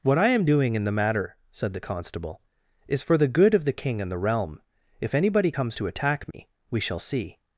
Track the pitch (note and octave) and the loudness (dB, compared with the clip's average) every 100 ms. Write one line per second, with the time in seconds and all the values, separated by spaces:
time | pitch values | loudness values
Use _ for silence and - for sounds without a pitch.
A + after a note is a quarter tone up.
0 | C3 C#3+ A3 B3 D#3+ D3 C3 A2 G#2 G#2 | 4 4 4 4 4 4 4 0 0 0
1 | G#2+ A2 F#2 _ _ - G#2+ F#2 - F2+ | 2 0 -4 _ _ -6 -6 -6 -6 -6
2 | E2+ - D#2+ D#2 _ _ _ _ - C#3 | -6 -8 -8 -10 _ _ _ _ -6 -6
3 | - E3 C#3+ D3 G#3 G3+ D3 - C#3 A2 | 0 2 4 4 4 4 0 -4 -4 -4
4 | F#2+ F2+ G2+ A2+ F2 D2+ _ _ _ _ | -4 -2 0 0 -4 -8 _ _ _ _
5 | A2 C#3+ G3+ G#3 F#3 - B2 - G2 - | -2 0 2 2 0 -2 -4 -2 -6 -2
6 | C#3+ D3 - - - _ _ A2+ - F2 | -4 -4 -8 -16 -20 _ _ -4 -4 -6
7 | - C3+ F2+ - _ | -4 -6 -6 -14 _